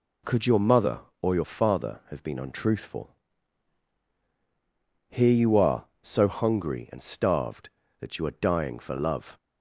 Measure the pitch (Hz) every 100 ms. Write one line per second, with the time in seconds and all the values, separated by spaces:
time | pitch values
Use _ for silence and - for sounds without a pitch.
0 | _ _ - 120 120 110 104 123 85 58
1 | - _ 90 90 76 - 110 95 53 -
2 | _ 73 78 67 67 - 110 107 - 55
3 | - _ _ _ _ _ _ _ _ _
4 | _ _ _ _ _ _ _ _ _ _
5 | _ - 123 120 117 107 85 62 - _
6 | - - 101 - 113 110 82 64 58 65
7 | - - 101 80 60 - - _ _ _
8 | - - 78 - 95 85 71 58 - 67
9 | 78 71 - - _ _